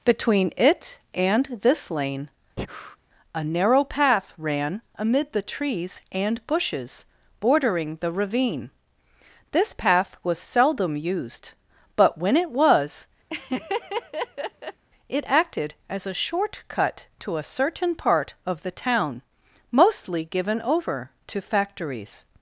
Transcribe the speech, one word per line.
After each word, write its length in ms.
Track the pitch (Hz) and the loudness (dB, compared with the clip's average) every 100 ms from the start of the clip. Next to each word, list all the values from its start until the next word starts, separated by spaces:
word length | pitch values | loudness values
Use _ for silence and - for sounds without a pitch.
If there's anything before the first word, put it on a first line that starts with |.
Between 480 | - 226 - 202 185 - | 2 2 2 2 2 4
it 400 | 254 359 - - _ | 4 4 -6 -20 _
and 320 | - 185 220 277 226 | -2 0 2 0 2
this 300 | 233 320 - | 2 2 -2
lane, 400 | 156 139 135 147 _ _ - - - - - _ _ _ | -2 -2 -4 -8 _ _ -10 -8 -10 -18 -20 _ _ _
a 120 | 160 | -6
narrow 400 | 151 165 202 262 | -2 0 4 4
path 500 | 277 277 285 214 - - | 2 0 4 2 0 -8
ran 460 | 156 143 147 202 _ - | -4 -2 -2 -4 _ -4
amid 340 | 220 262 294 | 0 0 0
the 120 | 208 | -4
trees 600 | - - 294 196 175 - _ | -4 -6 -4 -2 -6 -10 _
and 340 | 190 202 226 - | -4 -2 -4 -2
bushes 560 | 330 - 143 123 - - _ _ _ | -2 -2 -6 -8 -14 -20 _ _ _
bordering 580 | 226 294 269 175 151 156 | 2 4 2 0 -2 -4
the 140 | 170 | -4
ravine. 600 | 175 202 233 254 147 113 _ _ _ _ _ _ _ _ | -2 -2 0 0 -2 -8 _ _ _ _ _ _ _ _
This 200 | 302 427 | 0 0
path 440 | - 202 180 196 - | 0 2 2 2 -6
was 140 | 180 170 | -4 -4
seldom 580 | - 247 269 262 180 147 | 0 2 4 2 -2 -2
used, 560 | 160 185 120 - - _ _ _ _ | -2 -4 -6 -12 -18 _ _ _ _
but 240 | - 190 - | 4 4 4
when 180 | 180 285 | 2 2
it 140 | 349 | 2
was, 560 | 247 311 180 143 - - _ _ - - 254 640 415 - 415 - - - - 415 _ - - _ _ _ | 2 6 6 2 -8 -18 _ _ -14 -6 -8 -4 -6 -4 -8 -6 -8 -8 -8 -12 _ -16 -16 _ _ _
it 160 | 285 - | -6 0
acted 480 | 277 349 - 151 - - | 0 0 -4 -6 -8 -10
as 180 | 196 196 | -8 -6
a 60 | |
short 520 | 185 - 349 427 - _ | -6 -4 -2 -4 -6 _
cut 380 | - 151 - - _ | 0 0 -2 -20 _
to 180 | - 160 | -6 -6
a 60 | |
certain 520 | 147 - 277 - 349 330 | -6 -2 -2 0 -4 0
part 380 | 247 165 143 - - | 2 2 0 -8 -6
of 160 | 165 | -6
the 100 | 185 | -6
town 500 | - 254 233 151 123 _ _ _ _ _ | -6 -2 0 0 -4 _ _ _ _ _
mostly 540 | 240 392 - - 170 | 6 6 4 -4 -4
given 380 | 165 185 180 220 | -2 -2 -2 -2
over 500 | - 330 320 135 127 _ - | 0 0 0 -6 -8 _ -8
to 120 | 202 | -8
factories. 880 | - 208 202 - 156 123 101 - _ _ | -2 -2 -2 -6 -6 -6 -10 -16 _ _